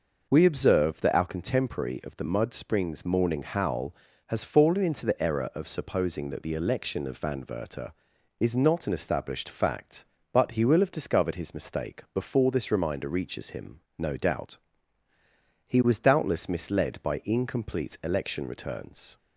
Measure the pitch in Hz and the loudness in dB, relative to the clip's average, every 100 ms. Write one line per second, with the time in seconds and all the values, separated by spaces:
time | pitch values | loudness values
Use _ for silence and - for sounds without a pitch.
0 | _ _ _ 143 180 143 131 85 78 - | _ _ _ 6 6 6 6 6 4 2
1 | - 82 90 90 - 127 131 - 62 64 | 2 2 0 -4 0 0 0 -4 -4 -6
2 | - - 76 98 117 - - 104 90 76 | -8 -6 -2 0 0 -4 -2 0 0 -4
3 | 90 92 90 73 69 98 90 60 67 - | 0 2 2 0 -2 -2 0 -2 -6 -10
4 | _ _ _ 117 - 151 151 185 180 151 | _ _ _ -4 4 6 6 4 0 0
5 | 113 - 82 73 64 - 78 - - 95 | -2 0 0 0 -4 -6 -4 -4 -4 -2
6 | 92 78 71 71 80 78 85 123 - - | -2 -2 -4 -6 -4 -2 -2 -2 -4 -4
7 | 71 64 78 69 65 58 57 - 60 _ | -6 -4 -6 -6 -8 -10 -8 -10 -10 _
8 | _ _ _ _ 117 120 143 170 - 85 | _ _ _ _ 0 4 2 2 -2 -2
9 | - 76 - 65 - - 90 57 _ - | 0 -2 -2 -8 -8 -2 -2 -2 _ -18
10 | _ _ _ 127 - 110 117 165 190 - | _ _ _ 0 2 0 4 4 2 -2
11 | - 104 87 92 78 78 - - 57 - | 2 2 2 -2 -8 -6 -6 -6 -8 -12
12 | - 95 - 135 131 123 - 101 82 71 | -6 -6 0 2 2 2 0 0 0 -2
13 | 71 90 85 - - - 50 60 _ - | -2 -4 -4 -8 -8 -8 -12 -18 _ -6
14 | 80 67 90 69 - - _ _ _ _ | -4 0 -2 -2 -8 -18 _ _ _ _
15 | _ _ _ _ _ _ _ 127 120 110 | _ _ _ _ _ _ _ 2 4 6
16 | - 139 - 82 - 87 - 98 71 - | 6 6 2 0 0 -2 0 0 0 -2
17 | 76 73 - 117 123 120 110 87 60 - | -4 -4 0 -2 0 -4 -4 -6 -4 -6
18 | 82 92 - - 65 62 - 60 - - | -2 -2 -2 -6 -6 -6 -8 -8 -10 -12
19 | - - _ | -12 -12 _